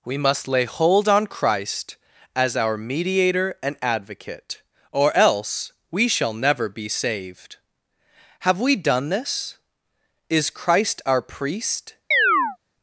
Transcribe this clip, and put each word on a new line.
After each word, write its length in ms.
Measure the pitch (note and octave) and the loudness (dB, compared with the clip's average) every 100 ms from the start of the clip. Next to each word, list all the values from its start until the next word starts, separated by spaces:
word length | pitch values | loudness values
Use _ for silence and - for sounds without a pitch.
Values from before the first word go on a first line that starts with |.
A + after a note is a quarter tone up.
We 140 | B2 C#3 | -4 0
must 300 | C#3 C#3 - | 2 0 0
lay 180 | C3 | 0
hold 420 | B2 - E3 G3 G#3 | 0 2 4 4 4
on 200 | G3+ G#3+ | 2 2
Christ 680 | - B2+ G#2 G2+ - - - _ _ _ | 0 0 0 -4 -8 -10 -16 _ _ _
as 220 | B2+ C3 B2 | 0 0 2
our 180 | A2 | 0
Mediator 800 | G#2+ A2 C#3+ F3+ F#3+ F#3 F#3 F#3+ - | -2 -4 -4 0 2 2 0 -4 -4
and 140 | C3+ C#3 | -6 -4
Advocate, 800 | B2+ A2+ G2+ G#2 - F2 - - _ _ _ | -2 -2 -4 -14 -12 -12 -12 -16 _ _ _
or 240 | C#3 C#3+ | 0 2
else 580 | E3+ G#3 G#2 G#2+ - - _ _ | 6 4 4 -4 -8 -10 _ _
we 160 | F3+ A#3 | -2 0
shall 260 | - B2 | 0 -2
never 360 | A2 C3+ C3+ G#2+ | 0 0 0 -2
be 200 | G#2 G#2+ | -6 -6
saved. 680 | - B2+ G#2+ F#2 F2+ - - _ _ _ _ _ _ _ _ | -4 -2 -4 -8 -14 -20 -20 _ _ _ _ _ _ _ _
Have 200 | F#3 F3+ | 0 2
we 160 | C4 | 2
done 340 | B3+ D3 B2+ C#3+ | 2 2 0 0
this? 480 | G3 C#4 - - - _ _ _ _ _ _ _ | -4 -4 -8 -8 -16 _ _ _ _ _ _ _
Is 220 | D#3+ D3 | 0 0
Christ 520 | - - F3+ G#3+ - | -4 2 2 2 -4
our 160 | - C3 | 0 -2
Priest 720 | - - C#3 G3 - - - _ _ F#5+ A#5 C6+ A#5 F#5+ _ _ | -2 -8 -6 -4 -6 -6 -10 _ _ 2 4 2 0 -6 _ _